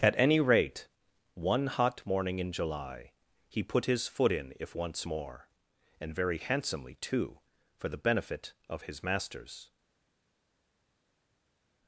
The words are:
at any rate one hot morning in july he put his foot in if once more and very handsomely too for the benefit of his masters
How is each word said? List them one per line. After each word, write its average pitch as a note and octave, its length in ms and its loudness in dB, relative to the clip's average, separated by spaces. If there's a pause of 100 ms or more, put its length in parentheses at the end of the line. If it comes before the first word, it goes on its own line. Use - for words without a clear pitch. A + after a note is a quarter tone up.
at G#2+ 140 6
any D3 220 6
rate A2+ 480 4 (480)
one G#2 320 2
hot B2 400 2
morning F#2+ 320 0
in F2+ 120 -2
july C#2+ 600 -4 (360)
he - 140 -2
put A#2+ 240 0
his B2 220 0
foot A#2+ 260 2
in C#2+ 260 -4
if - 160 -8
once E2+ 320 -6
more D2+ 460 -8 (500)
and D#2+ 140 -6
very F2+ 240 0
handsomely D2+ 640 -4
too - 380 -2 (400)
for - 100 -4
the D2+ 80 -6
benefit F#2+ 560 -2 (160)
of E2 140 -6
his D2 180 -12
masters - 680 -6 (2250)